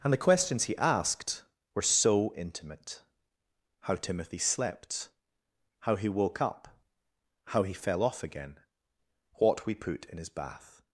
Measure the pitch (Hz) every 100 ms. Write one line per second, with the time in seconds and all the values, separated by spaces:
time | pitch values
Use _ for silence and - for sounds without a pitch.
0 | 143 135 - 180 - 120 - - 156 117
1 | - - - - _ _ _ - - -
2 | 117 104 107 - 87 - 76 76 - -
3 | _ _ _ _ _ _ _ _ - 92
4 | - 87 82 87 - - 117 - - -
5 | - _ _ _ _ _ _ _ - 104
6 | 104 98 101 - 131 - - - _ _
7 | _ _ _ _ - 113 95 92 - 90
8 | 120 - 98 - 71 73 _ _ _ _
9 | _ _ _ - 110 - - 104 - 82
10 | - 85 80 - 69 - - - _